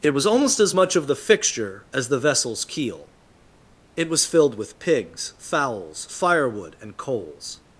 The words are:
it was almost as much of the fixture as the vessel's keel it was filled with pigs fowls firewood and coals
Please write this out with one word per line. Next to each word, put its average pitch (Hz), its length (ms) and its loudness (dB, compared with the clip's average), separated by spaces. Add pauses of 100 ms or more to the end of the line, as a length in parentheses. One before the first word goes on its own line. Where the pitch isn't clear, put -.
it 147 140 2
was 143 100 2
almost 247 340 4
as 185 160 4
much 185 220 4
of 151 120 2
the 139 100 2
fixture 107 760 0
as 127 160 -2
the 135 120 0
vessel's 127 440 0
keel 90 440 -8 (880)
it 165 120 -2
was 160 160 0
filled 147 300 4
with 104 240 -10
pigs - 580 -2
fowls 110 720 -6
firewood 127 720 0
and 104 160 -14
coals 90 600 -8 (200)